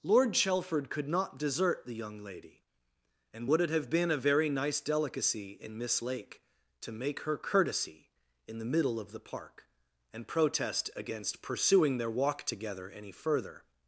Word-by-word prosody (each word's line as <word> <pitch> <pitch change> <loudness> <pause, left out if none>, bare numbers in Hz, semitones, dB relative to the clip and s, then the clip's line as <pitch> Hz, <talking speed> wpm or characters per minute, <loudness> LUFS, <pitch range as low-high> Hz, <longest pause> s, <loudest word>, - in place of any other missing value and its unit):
Lord 235 +2 +5
Chelford 185 -6 +2
could 150 -2 -4
not 180 +5 -1
desert 150 +5 0
the 120 - -8
young 105 -2 -9
lady, 100 -3 -14 0.7
and 120 +1 -8
would 160 +2 +5
it 175 -2 +2
have 155 -5 0
been 170 +1 +2
a 155 - +3
very 145 +3 +4
nice 145 +1 0
delicacy 140 -9 0
in 110 0 -11
Miss 120 +1 +1
Lake 125 -3 -6 0.4
to 115 - -9
make 135 +6 -4
her 155 -1 -1
courtesy 180 - 0 0.4
in 115 - -9
the 110 - -6
middle 135 -2 +1
of 105 -2 -8
the 110 - -10
park, - - -12 0.5
and 115 +1 -10
protest 160 -3 +1
against 110 -4 -5
pursuing 155 -9 +4
their 115 -1 -2
walk 135 +6 -1
together 100 -3 -5
any 105 0 -13
further? - - -3
140 Hz, 170 wpm, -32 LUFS, 110-155 Hz, 0.7 s, Lord